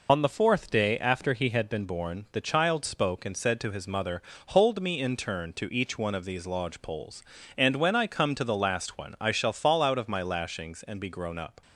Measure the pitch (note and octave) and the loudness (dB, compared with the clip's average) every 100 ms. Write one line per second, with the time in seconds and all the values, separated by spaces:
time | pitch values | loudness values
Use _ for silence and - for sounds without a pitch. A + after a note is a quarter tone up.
0 | - C#3+ C#3+ - A3 G3+ - A2+ G#2 A2+ | 4 4 4 4 4 4 4 4 4 2
1 | A#2+ C3 - B2 C3 A#2 A2 G#2+ G2 F2 | 2 2 0 0 2 0 0 -2 -2 -4
2 | E2+ F2+ G#2 A2 - D#3 E3 D#3+ - - | -4 -6 -6 -6 0 2 2 2 -4 0
3 | G2+ G#2+ G#2 F#2 A#2+ A2+ A2 G2 F#2 G2 | 0 0 -6 -2 0 0 -4 -6 -4 -2
4 | F#2 F2 - - - F#3+ A3 G3 F#3 E3 | -2 -4 -8 -20 2 6 6 2 -4 -2
5 | C3 B2+ - F#2+ E2 - G2+ B2 B2+ - | -2 -2 -4 -4 -4 -6 -4 -2 -2 -2
6 | G#2+ G2 F#2 F#2 F2+ F2+ F2 - - D#2 | -2 -2 -4 -8 -4 -4 -4 -8 -10 -8
7 | - - - - - - C3 C3+ E3+ A#3 | -10 -16 -20 -20 -14 2 2 4 2 2
8 | A3+ - D3+ C#3 A#2+ G#2 G2 F#2 - - | 0 0 0 2 0 2 2 0 -6 -10
9 | - - A2 A2 A#2+ - D3+ E3 C#3 C3 | -14 -4 -2 0 -2 2 2 4 2 0
10 | A2 G2 F2+ F2 E2 - E2 E2 - G2+ | -2 -2 0 -2 -4 -8 -10 -12 -10 -8
11 | G2 F2 F2 E2+ D#2+ - _ | -8 -6 -6 -6 -10 -14 _